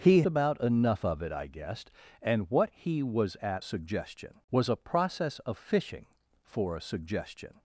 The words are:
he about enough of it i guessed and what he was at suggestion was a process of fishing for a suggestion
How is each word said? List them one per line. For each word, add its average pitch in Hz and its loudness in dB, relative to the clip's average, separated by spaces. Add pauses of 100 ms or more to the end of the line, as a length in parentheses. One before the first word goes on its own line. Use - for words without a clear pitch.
he 180 8
about 147 2
enough 120 2
of 82 -2
it 80 -6
i 73 -6
guessed 76 -10 (300)
and 107 0
what 170 2
he 156 -4
was 110 0
at 95 -4
suggestion - -8
was 123 2
a 120 2
process 175 -2
of - -8
fishing - -2 (360)
for 92 -2
a 78 -6
suggestion - -8